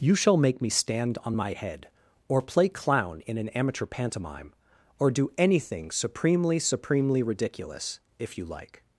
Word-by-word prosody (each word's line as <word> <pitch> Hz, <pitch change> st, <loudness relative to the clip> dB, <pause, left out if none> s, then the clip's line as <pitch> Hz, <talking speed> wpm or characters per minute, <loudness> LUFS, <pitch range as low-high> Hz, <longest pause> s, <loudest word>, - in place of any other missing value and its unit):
"You 180 Hz, +8 st, +6 dB
shall 200 Hz, +1 st, +6 dB
make 130 Hz, -5 st, +3 dB
me 115 Hz, -, 0 dB
stand 115 Hz, +2 st, +1 dB
on 115 Hz, -1 st, -2 dB
my 100 Hz, -2 st, -2 dB
head, -, -, -9 dB, 0.4 s
or 135 Hz, -1 st, +3 dB
play 175 Hz, +8 st, +3 dB
clown 140 Hz, -, 0 dB
in 115 Hz, -, -6 dB
an 110 Hz, -1 st, -5 dB
amateur 130 Hz, +3 st, -2 dB
pantomime, 85 Hz, -, -7 dB, 0.4 s
or 140 Hz, -1 st, +4 dB
do 140 Hz, +2 st, 0 dB
anything 170 Hz, -, +2 dB
supremely 170 Hz, 0 st, +1 dB
supremely 140 Hz, -4 st, +1 dB
ridiculous, 110 Hz, -4 st, -5 dB, 0.2 s
if -, -, -9 dB
you -, -, -7 dB
like. -, -, -14 dB
130 Hz, 160 wpm, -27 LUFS, 110-160 Hz, 0.4 s, You